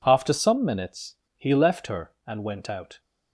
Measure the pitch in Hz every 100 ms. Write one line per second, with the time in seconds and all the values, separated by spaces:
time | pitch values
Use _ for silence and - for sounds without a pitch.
0 | - 131 - 143 - 254 214 98 92 -
1 | - _ _ _ 135 139 165 180 - 95
2 | 80 _ - 107 104 101 - 98 87 -
3 | _ _ _